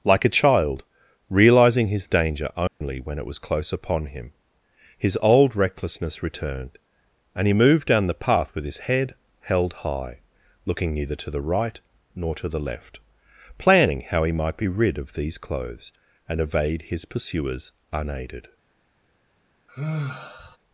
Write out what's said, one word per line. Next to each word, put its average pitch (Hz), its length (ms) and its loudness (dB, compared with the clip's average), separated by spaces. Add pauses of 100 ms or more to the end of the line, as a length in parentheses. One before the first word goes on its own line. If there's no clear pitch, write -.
Like 98 220 4
a 117 40 4
child, 85 540 2 (460)
realizing 117 580 6
his 101 200 -4
danger 78 500 0
only 73 420 -4
when 73 200 -8
it 60 60 -8
was 65 120 -10
close - 340 -4
upon 78 360 -4
him, 67 260 -14 (640)
his 98 240 -2
old 120 340 6
recklessness - 680 -4
returned, 67 560 -8 (560)
and 95 100 -2
he 101 80 4
moved 135 340 4
down 107 200 4
the 85 80 0
path 98 400 0
with 73 100 -4
his 71 120 -6
head 131 360 -2 (280)
held 90 320 0
high, 65 460 -6 (460)
looking 85 280 -2
neither 73 220 -4
to - 160 -10
the 73 100 -4
right 95 380 -2 (360)
nor 85 200 -4
to - 140 -8
the 78 100 -4
left, 65 400 -10 (600)
planning 147 420 4
how 82 220 -2
he 82 80 2
might 80 260 -2
be - 100 -2
rid 92 300 0
of 69 160 -10
these 78 240 -6
clothes 64 540 -8 (360)
and 82 140 -4
evade 78 420 0
his - 220 -6
pursuers 69 680 -6 (220)
unaided. 71 580 -8 (2250)